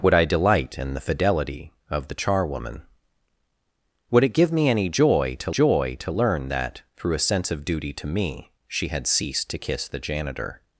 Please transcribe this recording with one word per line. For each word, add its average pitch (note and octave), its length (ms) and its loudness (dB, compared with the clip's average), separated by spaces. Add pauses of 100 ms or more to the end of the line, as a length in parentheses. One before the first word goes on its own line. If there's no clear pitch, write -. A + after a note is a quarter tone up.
Would F#2 140 6
I E2+ 100 6
delight E2 540 2
in C2+ 160 -4
the C2 120 -6
fidelity C#2+ 640 -2 (160)
of D2 180 -4
the - 80 -10
charwoman? D2+ 680 -2 (1300)
Would A#2+ 140 8
it B2+ 100 0
give D#3+ 180 4
me D#3 160 2
any G#2+ 220 2
joy D#2+ 500 2
to - 120 -4
joy E2 500 2
to - 120 -6
learn E2 380 0
that, C2 340 -4 (140)
through E2 180 0
a D2+ 40 -2
sense F#2+ 320 0
of D2 140 -6
duty D2 300 -2
to - 120 -10
me, D#2+ 440 -4 (160)
she - 220 -4
had C#2+ 180 -4
ceased - 420 -4
to D#2 100 -6
kiss - 300 -6
the C#2 100 -8
janitor? C2+ 600 -6 (180)